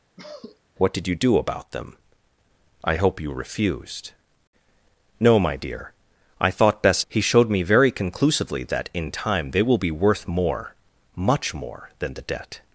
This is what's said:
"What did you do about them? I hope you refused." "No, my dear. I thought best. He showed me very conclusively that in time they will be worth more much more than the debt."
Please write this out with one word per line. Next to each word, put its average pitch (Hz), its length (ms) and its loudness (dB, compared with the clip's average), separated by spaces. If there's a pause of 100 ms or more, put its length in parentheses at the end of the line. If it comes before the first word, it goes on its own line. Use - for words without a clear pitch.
(760)
"What 92 160 0
did 90 140 -6
you 90 80 0
do 110 240 2
about - 340 -4
them? - 240 -10 (880)
I 82 120 0
hope 92 240 0
you 73 120 -6
refused." 67 800 -6 (1040)
"No, 113 220 6
my 78 160 0
dear. 64 380 -10 (440)
I 95 120 2
thought 107 320 4
best. 95 240 4
He 113 140 -2
showed 120 280 4
me 98 140 0
very 113 300 4
conclusively 92 720 -2
that - 280 -4
in 80 200 -6
time 85 380 -4
they 95 120 2
will 120 160 4
be 85 140 -2
worth 98 340 2
more 85 480 -2 (400)
much 110 400 0
more 64 360 -12 (100)
than 67 140 -6
the - 80 -12
debt." - 380 -10 (140)